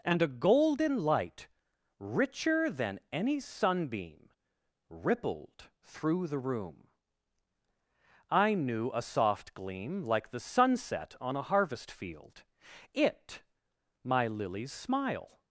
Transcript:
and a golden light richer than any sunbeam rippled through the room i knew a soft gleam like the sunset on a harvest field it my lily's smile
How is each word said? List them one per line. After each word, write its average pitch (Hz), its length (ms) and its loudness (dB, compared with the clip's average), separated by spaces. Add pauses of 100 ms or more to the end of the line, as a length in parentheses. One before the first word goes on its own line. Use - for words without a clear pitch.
and 170 180 4
a 165 60 6
golden 269 720 4
light 143 480 0 (520)
richer 277 680 0
than 117 300 -4 (120)
any 247 280 -2
sunbeam 120 920 -2 (580)
rippled 87 800 -4 (140)
through 170 440 -2
the 143 120 -4
room 113 480 -6 (1400)
i 202 240 6
knew 123 400 0
a 120 80 0
soft 107 520 0
gleam 98 520 -8
like 110 240 0
the 123 100 -8
sunset 247 800 0
on 127 160 -4
a 139 60 -2
harvest 185 500 -2
field 160 520 -14 (500)
it - 500 -2 (600)
my 123 240 2
lily's 107 440 -6
smile 254 680 -4 (100)